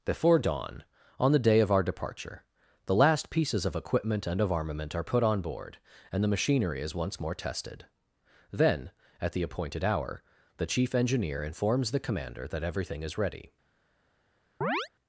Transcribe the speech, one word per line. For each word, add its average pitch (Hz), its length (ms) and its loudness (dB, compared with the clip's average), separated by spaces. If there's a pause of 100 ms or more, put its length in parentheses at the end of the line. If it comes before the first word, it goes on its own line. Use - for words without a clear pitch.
Before 165 360 4
dawn, 76 440 -2 (360)
on 135 120 4
the 147 80 6
day 110 200 8
of 104 100 4
our 95 140 4
departure, - 600 -6 (440)
the 95 80 2
last 147 340 4
pieces 110 380 0
of 82 80 -2
equipment 107 500 -2
and 90 160 0
of 98 100 2
armament 78 440 -2
are 85 80 -2
put 120 180 0
on 107 200 2
board, 76 360 -8 (340)
and 95 120 0
the 104 100 2
machinery 98 480 2
is 80 140 -6
once 87 240 -4
more 80 160 -4
tested; - 500 -8 (640)
then, 101 400 0 (320)
at 87 120 -2
the 87 100 0
appointed 80 400 -4
hour, 92 400 -2 (340)
the - 80 -2
chief 127 300 -2
engineer 117 480 0
informs 110 480 -2
the 131 80 -2
commander 65 480 -6
that 80 160 -4
everything 82 400 -4
is 78 160 -6
ready. - 320 -4 (1600)